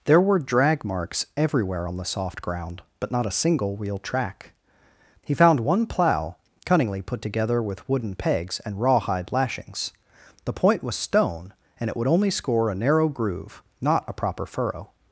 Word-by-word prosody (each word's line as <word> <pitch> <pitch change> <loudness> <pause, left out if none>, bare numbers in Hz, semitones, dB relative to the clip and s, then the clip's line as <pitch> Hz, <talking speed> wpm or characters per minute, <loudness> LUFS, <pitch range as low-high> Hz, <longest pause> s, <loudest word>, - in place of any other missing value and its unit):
There 155 +4 +8
were 195 0 +4
drag 140 +2 +3
marks 95 -4 -3
everywhere 105 - 0
on 90 0 -6
the 90 - -7
soft 95 -1 -4
ground, 85 0 -7 0.2
but - - -4
not 120 -2 0
a 95 - -5
single 135 - +2
wheel 100 -1 -5
track. 100 - -5 0.7
He - - -1
found 165 -1 +7
one 185 - +2
plow, 90 - +1 0.3
cunningly 125 - +2
put 120 +6 -7
together 110 +2 -1
with 100 -2 -7
wooden 115 -7 -1
pegs 90 0 -2
and 105 -2 -7
rawhide 105 -8 +2
lashings; 130 -4 -2 0.5
the - - -3
point - - +3
was - - -3
stone, 85 +3 0 0.3
and 115 -1 -2
it - - -6
would 115 +1 -2
only 185 +8 +4
score 115 - +1
a 95 - -4
narrow 155 +9 +3
groove, 115 - -5 0.2
not - - +2
a - - -8
proper - - -4
furrow. - - -5
115 Hz, 175 wpm, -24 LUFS, 95-145 Hz, 0.7 s, There